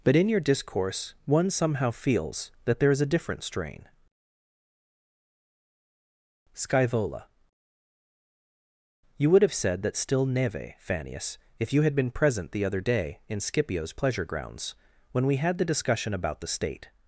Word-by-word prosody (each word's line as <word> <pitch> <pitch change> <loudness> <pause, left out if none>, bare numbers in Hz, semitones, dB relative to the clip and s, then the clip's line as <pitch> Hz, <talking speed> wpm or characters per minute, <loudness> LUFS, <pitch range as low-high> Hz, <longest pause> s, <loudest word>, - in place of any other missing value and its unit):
But 130 - +6
in 180 +7 +6
your 215 -2 +4
discourse 140 - -1
one 160 +6 +4
somehow 150 -9 +1
feels - - -2
that 120 - +1
there 140 0 +6
is 140 +1 +2
a 145 - +1
different 170 -1 -1
strain. - - -7 2.7
Scaevola. 125 -5 0 1.9
You 145 +2 +3
would 195 +2 +9
have 205 - +5
said 95 -1 -1
that 105 - -2
still 135 -1 +2
neve, 125 - -2
Fannius, - - -5 0.2
if 115 +3 -3
you 145 - +6
had 155 -2 +3
been 130 -3 +1
present 120 - +1
the 105 -2 -1
other 95 0 -2
day 105 -9 -1
in 105 -2 -5
Scipio's 95 - -1
pleasure 120 -10 -1
grounds - - -7 0.4
when 125 +1 +1
we 140 0 +3
had 175 +5 0
the 185 - +1
discussion 125 - 0
about 95 - -4
the - - -9
State. - - -4
130 Hz, 150 wpm, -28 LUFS, 105-150 Hz, 2.7 s, would